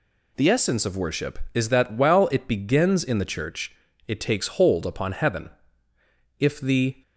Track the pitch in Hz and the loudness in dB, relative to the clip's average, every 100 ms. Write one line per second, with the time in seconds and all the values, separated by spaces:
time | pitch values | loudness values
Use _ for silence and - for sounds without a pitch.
0 | _ _ _ - 147 226 - 117 98 95 | _ _ _ 0 2 4 2 0 -2 -2
1 | 85 - 69 - - 120 110 123 123 110 | -4 -4 -8 -6 -4 -2 2 2 2 0
2 | 143 185 196 135 - 104 101 139 180 190 | 4 4 4 0 -2 -6 0 2 4 0
3 | - 110 95 - 78 - - _ _ _ | 0 -2 -2 -6 -8 -10 -12 _ _ _
4 | - - - 107 - - 180 87 87 - | -8 -6 -2 -2 -2 2 4 4 -2 -6
5 | 95 95 151 - - - _ _ _ _ | -6 -2 -2 -2 -12 -20 _ _ _ _
6 | _ _ _ _ 143 - 131 131 131 - | _ _ _ _ -2 0 0 0 0 -4
7 | _ | _